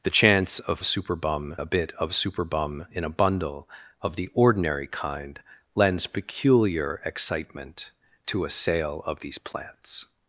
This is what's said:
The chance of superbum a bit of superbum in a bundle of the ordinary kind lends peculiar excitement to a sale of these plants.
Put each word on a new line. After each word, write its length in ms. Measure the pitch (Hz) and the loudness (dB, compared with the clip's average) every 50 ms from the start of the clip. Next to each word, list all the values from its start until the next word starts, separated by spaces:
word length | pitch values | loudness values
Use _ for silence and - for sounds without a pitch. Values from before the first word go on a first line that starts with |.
| _ | _
The 60 | - | 2
chance 500 | - - 127 110 101 95 95 90 - - | 2 6 6 8 6 6 4 2 -2 -4
of 200 | - - 85 - | -2 -4 -4 0
superbum 720 | - - - 101 92 - 90 82 - 78 78 73 73 71 76 76 | 0 0 0 0 -2 -4 -6 -4 -2 -2 -2 -4 -6 -8 -8 -10
a 60 | 73 | -4
bit 260 | 80 - 90 82 78 - - | -2 0 0 0 -2 -4 -6
of 120 | 82 80 | -2 0
superbum 760 | - - - 101 - - 87 80 80 78 76 73 73 71 76 - | 0 0 0 0 -2 -4 -4 -2 -2 -2 -2 -2 -4 -8 -10 -8
in 120 | - 92 85 | -8 -6 -6
a 60 | 80 | -6
bundle 580 | 80 - 98 95 95 92 82 73 71 71 - _ - - - - _ _ | 2 2 2 4 4 0 -2 -4 -6 -10 -14 _ -20 -20 -20 -20 _ _
of 140 | - 98 - | -8 -6 -4
the 140 | - 90 - _ | -6 -8 -2 _
ordinary 540 | 120 120 123 110 101 87 78 73 71 69 | 6 6 6 6 4 0 0 -2 -4 -6
kind 520 | - - - - 73 71 71 71 71 71 - _ _ - _ _ _ _ | -8 -8 -6 -6 -6 -6 -8 -10 -12 -14 -18 _ _ -20 _ _ _ _
lends 320 | 104 101 98 92 87 - | 4 4 4 4 2 0
peculiar 920 | - - 104 - - - - - 139 131 120 110 98 82 80 73 71 78 - - | -2 -2 -8 -8 -8 -10 0 4 6 6 6 6 4 0 -2 -2 -4 -6 -6 -6
excitement 880 | - - - - - - 80 78 _ - 71 67 67 - - - - _ _ _ _ _ _ _ | -6 -4 -4 -2 -2 -2 -4 -6 _ -12 -14 -14 -12 -12 -14 -14 -14 _ _ _ _ _ _ _
to 180 | - - 98 82 | -4 -2 -2 0
a 60 | 73 | 0
sale 520 | - - - - 82 85 78 73 76 78 - | 2 2 2 2 2 0 0 -2 -6 -6 -6
of 140 | - 78 - | -6 -6 -6
these 180 | - 73 - - | -8 -8 -8 -8
plants. 680 | _ - - 69 - - - _ - - - - - _ _ _ _ | _ -8 -10 -10 -12 -12 -18 _ -10 -8 -8 -8 -10 _ _ _ _